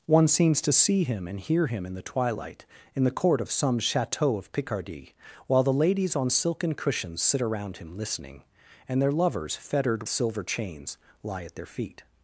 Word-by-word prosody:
One 160 0 +7
seems 160 -1 +5
to 145 - +1
see 195 +7 +7
him 105 - -4
and 100 +3 -8
hear 160 - +1
him 110 -7 -5
in 95 - -9
the 95 - -9
twilight, 125 -1 -4 0.3
in 135 - +1
the 130 - +3
court 180 -2 +2
of - - -6
some 130 -5 +1
chateau 110 - 0
of - - -10
Picardy, - - -6 0.3
while 130 0 +4
the 135 0 +2
ladies 185 +5 +2
on 130 -3 0
silken 170 +2 +1
cushions 90 - -3
sit 130 - +4
around 105 -5 -4
him 85 +2 -14
listening, 70 -10 -6 0.5
and 130 0 0
their 140 +1 +3
lovers, 175 +4 -1
fettered 115 -6 -2
silver 110 -5 -1
chains, 85 -9 -6 0.3
lie - - -7
at - - -15
their - - -10
feet. - - -9
130 Hz, 190 wpm, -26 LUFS, 105-155 Hz, 0.5 s, One